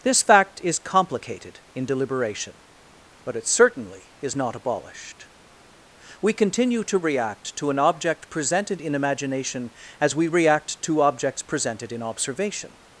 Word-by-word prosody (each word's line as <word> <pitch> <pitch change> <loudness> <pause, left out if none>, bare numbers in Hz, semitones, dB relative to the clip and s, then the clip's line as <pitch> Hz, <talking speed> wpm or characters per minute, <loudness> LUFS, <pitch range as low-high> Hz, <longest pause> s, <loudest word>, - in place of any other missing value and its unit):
This 260 -1 +6
fact 195 -3 +7
is 165 -3 0
complicated 190 -2 -2
in 130 - -4
deliberation, 130 -4 -3 0.7
but - - -7
it - - -7
certainly 485 +1 +3
is - - -5
not - - -3
abolished. - - -8 0.9
We 205 +3 +3
continue 225 +2 +1
to 195 - +1
react 130 - -3
to 145 - -2
an 140 - -1
object 160 +1 +1
presented 180 +4 -1
in 155 -2 -3
imagination 135 -3 -3 0.3
as 150 -1 +2
we 165 +2 +2
react 155 -3 +2
to 155 -3 +1
objects 145 -2 +1
presented 120 -6 -4
in 115 0 -8
observation. 135 - -4
155 Hz, 140 wpm, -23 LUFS, 135-190 Hz, 0.9 s, fact